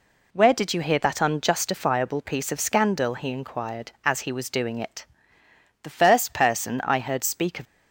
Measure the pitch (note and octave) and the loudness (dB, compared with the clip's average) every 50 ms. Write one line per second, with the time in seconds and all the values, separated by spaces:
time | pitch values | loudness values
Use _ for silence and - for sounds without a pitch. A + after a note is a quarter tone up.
0 | _ _ _ _ _ _ _ F3+ G#3+ A#3+ C4 - G#3 E3+ - F3 D3 D3+ D#3 D3 | _ _ _ _ _ _ _ 6 6 6 6 4 0 -2 -2 -4 0 0 0 2
1 | - C#3+ - - D#3+ D3+ D#3 D3 - - E3+ - - - F#3 - - D3 B2+ B2+ | 2 0 0 2 0 2 2 0 0 0 0 0 -2 -4 -6 -2 0 0 2 2
2 | B2+ - C#3+ C#3+ _ - D3 C3+ - - D#3 D3 - - - G#3+ G#3+ G#3 G3 D3 | 0 -2 -4 -6 _ -4 -6 -4 -4 -4 -6 -4 -4 0 2 2 2 2 2 0
3 | C3 A#2+ B2 - - C3+ B2+ C3 C3+ - - B2 A#2 A2+ A2+ A#2 A#2 - _ _ | 0 -2 -2 -4 -6 -6 -6 -6 -8 -8 -8 -6 -6 -6 -8 -10 -12 -14 _ _
4 | _ D3 C3+ - - C#3 B2+ B2+ B2 - - C3 B2 A#2 A#2 A#2 - - _ - | _ -2 -2 0 -4 -6 -6 -6 -8 -4 -2 -2 -2 -2 -4 -6 -8 -8 _ -20
5 | - _ _ _ _ _ _ _ _ _ _ _ _ _ _ _ - D3+ - - | -20 _ _ _ _ _ _ _ _ _ _ _ _ _ _ _ -18 -18 0 4
6 | E3+ F3+ A3 B3 - - _ - C3+ A#2+ A#2 - - - A#2 C3 - - C3+ C3 | 6 6 6 6 4 -4 _ 2 2 2 2 0 -4 -6 -6 -4 -2 -2 -2 -2
7 | A#2 B2+ C3+ C3 - - - - E3 F3+ - - - _ _ _ _ _ | -2 -4 -4 -2 -2 -4 -4 -2 -4 -4 -4 -8 -16 _ _ _ _ _